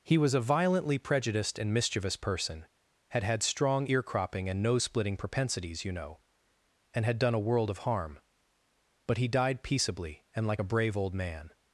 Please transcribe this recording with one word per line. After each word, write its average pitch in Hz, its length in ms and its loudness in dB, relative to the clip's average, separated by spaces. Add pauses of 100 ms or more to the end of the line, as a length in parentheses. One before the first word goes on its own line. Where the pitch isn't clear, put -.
He 165 140 4
was 143 160 4
a 135 80 4
violently 151 560 2
prejudiced 117 640 0
and 104 140 0
mischievous 104 420 0
person; 80 500 -4 (440)
had 120 140 0
had 110 200 0
strong 135 440 0
ear 131 160 2
cropping 95 460 -2
and 95 140 0
nose 120 200 4
splitting 101 340 0
propensities, 92 680 -4
you 95 80 -4
know; 76 280 -8 (720)
and 117 100 0
had 117 140 2
done 120 160 4
a 113 60 2
world 113 300 2
of 95 100 -4
harm. 87 400 -4 (840)
But 117 120 0
he 123 100 0
died 127 340 0
peaceably, 90 600 -2 (120)
and 110 100 0
like 107 160 0
a 107 40 -2
brave 113 340 2
old 95 160 -2
man. 82 380 -6 (220)